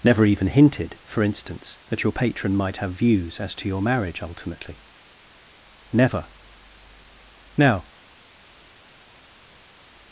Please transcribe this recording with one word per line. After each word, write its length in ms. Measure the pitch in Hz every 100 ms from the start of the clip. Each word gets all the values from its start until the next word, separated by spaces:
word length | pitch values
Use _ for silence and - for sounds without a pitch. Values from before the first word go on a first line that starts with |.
Never 220 | 123 107
even 220 | 104 101 95
hinted, 500 | 139 147 - 82 -
for 180 | - -
instance, 560 | 104 101 - 85 - - -
that 140 | 113
your 80 | 110
patron 440 | - 120 - 98
might 220 | 98 95 -
have 180 | 98
views 460 | 92 120 107 82 -
as 140 | 98 -
to 120 | 101
your 140 | 95
marriage 400 | 107 127 92 -
ultimately?" 580 | 85 85 90 85 - - - - - - - - - - - - -
"Never." 360 | 110 127 95 - - - - - - - - - - - - - -
"Now 260 | 139 98 - - - - - - - - - - - - - - - - - - - - - - -